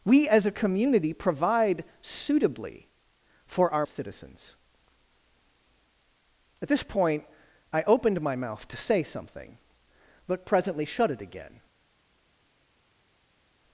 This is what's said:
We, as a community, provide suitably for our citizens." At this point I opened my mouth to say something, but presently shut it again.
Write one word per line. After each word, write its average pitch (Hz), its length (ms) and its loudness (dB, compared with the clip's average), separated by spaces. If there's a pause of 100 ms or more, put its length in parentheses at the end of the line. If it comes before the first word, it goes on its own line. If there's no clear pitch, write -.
We, 269 240 6
as 214 180 6
a 208 60 0
community, 202 600 2
provide 185 720 0 (180)
suitably - 880 -2 (560)
for 175 260 0
our 151 160 0
citizens." - 720 -16 (2000)
At 160 60 -12
this 285 140 2
point 160 420 0 (480)
I 156 100 0
opened 214 400 4
my 139 140 -4
mouth 117 320 -8
to - 80 -14
say 196 260 0
something, - 560 -14 (680)
but 180 200 -6
presently 175 400 0
shut 226 240 0
it 110 100 -6
again. 92 400 -16 (2250)